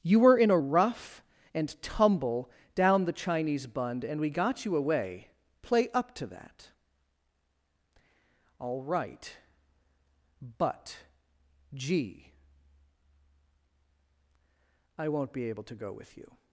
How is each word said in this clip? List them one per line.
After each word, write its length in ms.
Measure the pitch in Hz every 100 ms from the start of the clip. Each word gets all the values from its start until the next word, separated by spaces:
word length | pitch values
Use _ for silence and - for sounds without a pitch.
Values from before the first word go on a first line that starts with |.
"You 160 | 165 220
were 180 | 254 247
in 120 | 220
a 80 |
rough 680 | 180 139 165 214 233 - - _ _ _
and 280 | 160 156 -
tumble 680 | - - 214 190 131 120 135 - _
down 300 | - 185 196
the 80 | 175
Chinese 540 | - 185 165 156 143 127
Bund, 360 | 127 123 123
and 180 | 113 151
we 80 | 151
got 340 | 151 202 269
you 120 | 214
away. 540 | 160 143 151 95 90 - _ _ _
Play 280 | - 233 247
up 220 | 247 -
to 120 | - 120
that." 420 | - - _ - _ _ _ _ _ _ _ _ _ _ _ _ _ _ _ _ _ _ _
"All 220 | 123 131
right. 560 | 135 170 107 - - - _ _ _ _ _ _ _ _ _ _ 123 -
But, 420 | 156 - - - - _ _ _ _ _ _
gee! 580 | 139 131 180 107 - - _ _ _ _ _ _ _ _ _ _ _ _ _ _ _ _ _ _ _ _ _ _ _ _ _ _ -
I 120 | 156
won't 240 | 147 135
be 100 | 131
able 180 | 117 107
to 120 | 107
go 160 | 110 104
with 260 | 104 - -
you." 200 | - - _